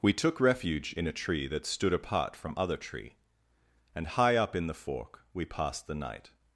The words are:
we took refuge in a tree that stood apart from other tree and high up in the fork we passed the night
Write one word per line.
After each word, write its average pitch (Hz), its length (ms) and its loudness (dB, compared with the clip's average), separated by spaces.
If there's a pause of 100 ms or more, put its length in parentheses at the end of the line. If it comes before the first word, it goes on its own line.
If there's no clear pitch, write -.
we 101 120 6
took 160 260 0
refuge 110 540 2
in 85 120 -2
a 78 60 0
tree 76 360 -2
that 73 180 -4
stood - 280 2
apart 87 420 -2
from 82 220 -10
other 87 200 0
tree - 360 -12 (800)
and 80 140 -4
high 123 280 4
up 110 200 2
in 85 120 0
the 80 60 -4
fork - 600 -8
we 87 120 -2
passed - 400 -4
the 78 100 -6
night 65 360 -8 (240)